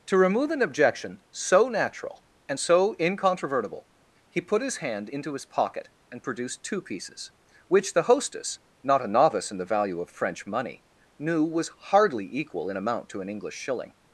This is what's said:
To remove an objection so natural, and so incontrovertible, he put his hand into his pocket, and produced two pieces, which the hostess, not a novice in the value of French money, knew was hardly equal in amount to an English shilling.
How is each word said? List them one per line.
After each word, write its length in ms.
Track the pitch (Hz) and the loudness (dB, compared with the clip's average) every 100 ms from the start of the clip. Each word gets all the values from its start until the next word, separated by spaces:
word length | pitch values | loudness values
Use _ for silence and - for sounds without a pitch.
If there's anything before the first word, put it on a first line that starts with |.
| - | 2
To 100 | 190 | 4
remove 340 | 185 214 294 | 4 4 0
an 100 | 311 | 0
objection 600 | 202 127 139 - 98 90 _ | -2 4 2 2 -12 -14 _
so 380 | - - 180 254 | -10 4 4 4
natural, 540 | 214 123 - - - _ _ - | 0 -2 -4 -12 -14 _ _ -8
and 100 | 139 | -6
so 380 | - 175 202 - | 4 4 4 2
incontrovertible, 880 | 170 196 190 185 151 135 101 82 _ _ _ _ _ | -2 2 0 0 -2 -2 -4 -10 _ _ _ _ _
he 140 | 175 | -8
put 220 | 175 214 | -2 -2
his 140 | 269 - | -2 -6
hand 300 | 147 104 | -6 -6
into 280 | 107 139 156 | -6 -8 -8
his 120 | 135 | -10
pocket, 440 | - - 101 - - _ _ | -6 -2 -2 -2 -14 _ _
and 120 | 123 | -10
produced 400 | - 117 123 - | -8 -6 -6 -8
two 180 | - 196 | -6 -8
pieces, 520 | - 92 - - - _ _ _ _ | -6 -10 -10 -16 -18 _ _ _ _
which 260 | 190 196 | 2 4
the 80 | 170 | 0
hostess, 560 | 156 277 - - - - _ _ | 4 4 4 -8 -10 -12 _ _
not 180 | 127 135 | 0 0
a 60 | 117 | 4
novice 440 | 110 151 101 - | 4 4 4 -6
in 60 | 98 | -8
the 80 | |
value 360 | 90 107 104 85 | -2 0 0 -2
of 100 | 87 | -8
French 340 | - 104 90 | -4 -4 -4
money, 400 | - 110 110 - _ _ _ _ | -6 -6 -6 -12 _ _ _ _
knew 260 | 151 165 | -2 2
was 280 | 160 160 156 | 2 0 -4
hardly 580 | - - 196 214 120 98 | -10 4 6 6 0 -6
equal 380 | 131 156 87 87 | -6 -6 -6 -4
in 80 | 98 | -4
amount 320 | 107 113 - | -2 -4 -6
to 120 | 104 | -10
an 100 | 95 | -8
English 240 | 104 85 | -8 -10
shilling. 400 | - - 117 - _ _ | -10 -6 -6 -8 _ _